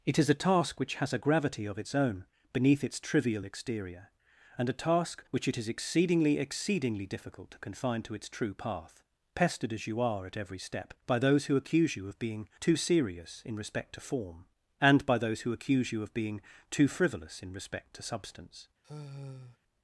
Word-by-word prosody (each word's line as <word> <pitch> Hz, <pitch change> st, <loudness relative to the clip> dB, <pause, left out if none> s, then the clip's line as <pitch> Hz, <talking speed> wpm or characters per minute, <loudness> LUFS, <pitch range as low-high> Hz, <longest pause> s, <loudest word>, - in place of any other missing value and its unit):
It 145 Hz, -, 0 dB
is 155 Hz, -2 st, +5 dB
a 145 Hz, +2 st, +1 dB
task 180 Hz, -1 st, +3 dB
which 130 Hz, 0 st, -2 dB
has 140 Hz, -, -2 dB
a -, -, +1 dB
gravity 145 Hz, -7 st, +1 dB
of 105 Hz, +1 st, -7 dB
its 105 Hz, -, -7 dB
own 120 Hz, -10 st, +1 dB, 0.3 s
beneath 135 Hz, +1 st, +5 dB
its -, -, -6 dB
trivial 120 Hz, -, +1 dB
exterior, 95 Hz, -2 st, -8 dB, 0.4 s
and 125 Hz, +1 st, 0 dB
a -, -, -5 dB
task 170 Hz, +1 st, +1 dB
which 130 Hz, +1 st, -1 dB
it 130 Hz, -1 st, 0 dB
is 115 Hz, -2 st, -5 dB
exceedingly 165 Hz, +4 st, +3 dB
exceedingly 130 Hz, -, -1 dB
difficult -, -, -11 dB
to -, -, -19 dB
confine 115 Hz, +3 st, -4 dB
to 110 Hz, -, -9 dB
its 105 Hz, -, -9 dB
true 110 Hz, -6 st, -4 dB
path, -, -, -8 dB, 0.3 s
pestered 165 Hz, -9 st, +1 dB
as 110 Hz, -, -6 dB
you 110 Hz, +2 st, -3 dB
are 105 Hz, -6 st, 0 dB
at 95 Hz, -, -12 dB
every 95 Hz, -3 st, -7 dB
step -, -, -9 dB
by 125 Hz, -2 st, +3 dB
those 135 Hz, +2 st, +5 dB
who 140 Hz, -, +3 dB
accuse 160 Hz, +2 st, +3 dB
you 95 Hz, -1 st, -9 dB
of 100 Hz, -, -12 dB
being 110 Hz, -4 st, -6 dB
too 170 Hz, -2 st, +4 dB
serious 110 Hz, -, +1 dB
in 115 Hz, -4 st, -7 dB
respect 105 Hz, 0 st, -7 dB
to -, -, -12 dB
form 95 Hz, -, -7 dB, 0.3 s
and 140 Hz, 0 st, +8 dB
by 125 Hz, -2 st, +5 dB
those 110 Hz, -1 st, -2 dB
who 120 Hz, -, -2 dB
accuse 130 Hz, +1 st, +1 dB
you 110 Hz, -2 st, -3 dB
of 105 Hz, -, -10 dB
being 105 Hz, -3 st, -3 dB, 0.3 s
too 145 Hz, -, +5 dB
frivolous 130 Hz, -, -1 dB
in 95 Hz, -2 st, -12 dB
respect 100 Hz, 0 st, -10 dB
to -, -, -14 dB
substance. -, -, -10 dB
120 Hz, 195 wpm, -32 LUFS, 105-145 Hz, 0.4 s, and